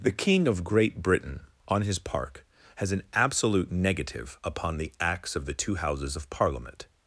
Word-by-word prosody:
The - - +4
king 190 -3 +4
of 100 -7 +2
Great 110 +4 +3
Britain, - - +1 0.3
on 100 +2 +2
his 100 -3 -1
park, - - -6 0.3
has 100 -1 -2
an 95 -1 -1
absolute 115 -8 +3
negative 90 +1 -2
upon 80 -2 -4
the 80 0 -6
acts 85 +1 -1
of - - -4
the 75 - -5
two 100 +8 -1
houses 75 -4 -3
of 75 -4 -10
Parliament. 65 -3 -2
90 Hz, 180 wpm, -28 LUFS, 80-105 Hz, 0.3 s, The